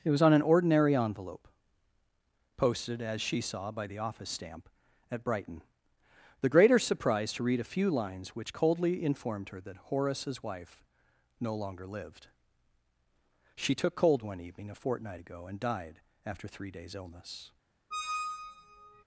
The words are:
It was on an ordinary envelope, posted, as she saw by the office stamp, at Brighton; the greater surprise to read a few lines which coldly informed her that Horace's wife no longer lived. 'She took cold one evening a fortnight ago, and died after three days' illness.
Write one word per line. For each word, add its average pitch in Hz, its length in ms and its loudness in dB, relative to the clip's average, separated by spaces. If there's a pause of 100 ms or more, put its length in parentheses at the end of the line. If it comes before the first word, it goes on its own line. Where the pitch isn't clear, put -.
It 170 60 0
was 143 120 4
on 160 120 10
an 147 80 8
ordinary 156 540 6
envelope, 101 520 -2 (1080)
posted, 120 440 0
as 110 200 -4
she - 180 -4
saw 104 320 -6
by 110 160 -8
the 98 120 -10
office 110 300 -8
stamp, 82 380 -12 (440)
at 117 120 -8
Brighton; 95 380 -4 (800)
the 135 80 2
greater 202 300 10
surprise 110 540 0
to - 100 -4
read 123 160 2
a 117 40 -4
few 196 280 0
lines 95 380 -4
which - 240 -10
coldly 175 500 2
informed 113 460 -2
her 95 120 -10
that 95 160 -14
Horace's 139 680 -4
wife 98 400 -12 (580)
no 113 140 -2
longer 95 300 -8
lived. 95 440 -12 (1300)
'She - 200 -2
took - 220 -2
cold 143 260 4
one 98 160 -8
evening 87 320 -12
a 98 40 -14
fortnight 110 460 -6
ago, 87 280 -16
and 95 120 -10
died 95 420 -6 (260)
after 104 200 -10
three 98 240 -12
days' 92 240 -14
illness. 87 580 -14 (1500)